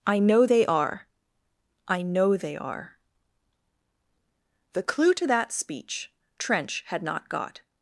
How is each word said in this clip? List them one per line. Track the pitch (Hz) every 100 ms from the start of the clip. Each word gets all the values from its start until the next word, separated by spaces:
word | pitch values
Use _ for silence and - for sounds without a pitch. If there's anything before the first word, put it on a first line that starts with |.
I | - 202
know | 202 220
they | 247 233 -
are | 160 147 - - _ _ _ _ _ _ _ -
I | 180
know | 180 180 190 196
they | 156 147
are." | 131 - 180 _ _ _ _ _ _ _ _ _ _ _ _ _ _ _ _ _ _
The | -
clue | - - 330
to | 370 320
that | 233 -
speech | - - 139 - - - _ _ _
Trench | - 196 139 - -
had | 170
not | 156 - _
got. | - - - _ _